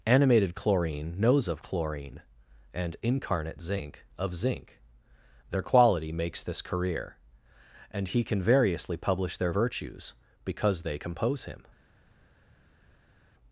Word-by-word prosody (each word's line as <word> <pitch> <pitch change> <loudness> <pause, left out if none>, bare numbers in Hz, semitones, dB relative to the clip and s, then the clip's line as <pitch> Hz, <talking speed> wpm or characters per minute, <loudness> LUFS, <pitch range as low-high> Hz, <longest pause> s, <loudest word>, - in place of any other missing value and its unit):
Animated 120 -7 +6
chlorine 85 -4 -1
knows 125 +2 +5
of 80 -3 -3
chlorine, 75 -6 -5 0.5
and 85 -2 -4
incarnate 95 -11 -1
zinc, 85 -5 -5
of 95 -1 -3
zinc. 125 +9 -3 0.7
Their 95 - -1
quality 90 - +5
makes 85 0 -1
this - - -2
career; 90 -1 -3 0.7
and 100 -2 -3
he 120 +5 +1
can 100 -3 -1
variously 100 -6 +3
publish 95 +1 -1
their 90 -1 0
virtues, 115 +7 -2 0.3
because 100 -5 0
they 75 - -4
compose 110 - -2
him. - - -12
95 Hz, 115 wpm, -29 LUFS, 85-115 Hz, 0.7 s, Animated